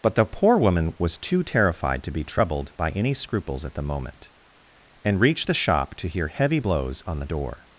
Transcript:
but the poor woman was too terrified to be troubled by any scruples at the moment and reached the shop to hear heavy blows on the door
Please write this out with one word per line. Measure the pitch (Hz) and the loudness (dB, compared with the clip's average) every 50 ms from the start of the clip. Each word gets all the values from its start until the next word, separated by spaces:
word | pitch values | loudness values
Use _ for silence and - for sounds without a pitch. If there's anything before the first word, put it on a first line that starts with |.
but | - 110 - | 0 2 2
the | - 110 | 2 0
poor | - - - 196 214 247 | 0 0 2 4 4 6
woman | 208 127 98 90 85 80 82 - | 6 6 4 4 4 2 0 0
was | - 87 82 - | 0 -2 -2 -2
too | - - - 180 180 170 | -4 -4 -2 0 0 0
terrified | - - 123 104 90 80 - - 67 65 65 - | 0 2 2 4 2 2 0 -2 -2 -2 -2 -4
to | - | -6
be | 73 80 71 | -6 -6 -6
troubled | - - - 117 82 78 71 69 - - | -4 0 0 0 2 0 -4 -4 -6 -6
by | - 82 80 | -4 -4 -2
any | - 95 107 135 139 | -2 -2 -2 -2 -2
scruples | - - - - 104 - - 69 65 76 | -4 -4 -4 -4 -4 -2 -4 -6 -6 -6
at | - - | -8 -6
the | - | -6
moment | 73 73 73 69 64 58 - - - - _ _ _ _ _ _ _ _ _ - - _ _ - - | -4 -4 -4 -6 -6 -10 -12 -16 -20 -20 _ _ _ _ _ _ _ _ _ -20 -20 _ _ -4 -2
and | 104 101 90 | 0 4 4
reached | - 143 165 - - | 4 4 4 2 -2
the | - 175 | -2 -2
shop | - - - 85 71 67 - - | 0 2 2 2 2 0 -2 -6
to | - - | -8 -8
hear | 85 76 87 80 | -4 -2 -2 -4
heavy | 80 - - 135 143 160 | -4 0 -2 0 0 0
blows | 151 120 101 85 73 65 65 65 - - | 0 0 0 0 0 -2 -4 -6 -8 -8
on | - 82 73 | -6 -6 -6
the | 71 | -4
door | 69 82 73 69 60 58 - - - - | -4 -4 -4 -4 -6 -8 -12 -18 -20 -20